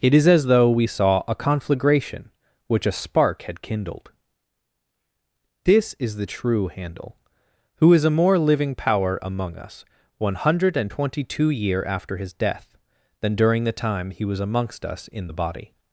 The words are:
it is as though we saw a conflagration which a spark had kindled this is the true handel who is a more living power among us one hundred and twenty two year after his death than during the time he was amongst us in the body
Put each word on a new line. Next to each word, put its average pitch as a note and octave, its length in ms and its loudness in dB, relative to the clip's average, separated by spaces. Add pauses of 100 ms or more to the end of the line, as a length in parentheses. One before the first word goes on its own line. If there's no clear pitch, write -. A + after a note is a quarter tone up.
it C3 140 4
is D3+ 120 6
as E3 180 6
though B2 220 6
we A#2 200 2
saw F#2+ 400 2
a A2+ 80 0
conflagration C#3 960 0 (340)
which A2 220 0
a G2+ 40 2
spark - 520 -2
had G2 180 -12
kindled G#2+ 500 -8 (1500)
this G#3 360 4
is A2 160 -4
the G#2 100 -2
true G#2+ 440 -2
handel E2+ 500 -12 (580)
who E3+ 160 6
is D#3 140 4
a D#3+ 40 4
more F3 280 2
living D3 360 0
power F#2+ 480 -2
among F#2+ 360 -6
us - 260 -18 (320)
one G2 200 -2
hundred E3+ 420 0
and G#2 120 -2
twenty C#3+ 360 -6
two D3+ 260 -2
year G#2 340 -2
after F#2+ 340 -6
his F#2 140 -8
death - 460 -6 (440)
than G#2+ 140 -2
during A2+ 280 2
the A#2 100 -2
time F#2+ 380 -4
he G2+ 120 -8
was G2+ 160 -4
amongst A2+ 460 -4
us - 220 -10
in F#2 220 -10
the E2 60 -12
body E2 420 -8 (180)